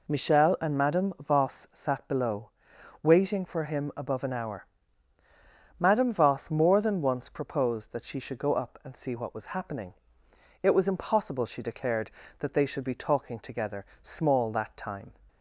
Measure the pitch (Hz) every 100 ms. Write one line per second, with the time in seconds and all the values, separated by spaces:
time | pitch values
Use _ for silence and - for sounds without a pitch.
0 | - 147 - 151 156 196 156 139 143 170
1 | 196 - 151 143 135 - - - - 135
2 | _ 135 120 104 113 _ _ - - -
3 | 151 170 196 196 180 170 151 151 143 -
4 | 139 131 135 127 113 98 - _ _ _
5 | _ _ _ _ - - _ - 180 214
6 | 254 202 147 135 - 156 165 202 214 196
7 | 139 127 - - 143 151 123 113 - 117
8 | - 135 - 123 143 - 123 - 135 127
9 | - 117 113 110 - 185 - 139 92 -
10 | _ _ _ _ _ _ 190 185 180 190
11 | - 214 - 131 113 - 117 - 127 113
12 | 110 - - _ 143 147 143 - 131 123
13 | - 143 - 117 - 120 107 101 - -
14 | - - 156 135 113 110 107 - - 101
15 | - _ _ _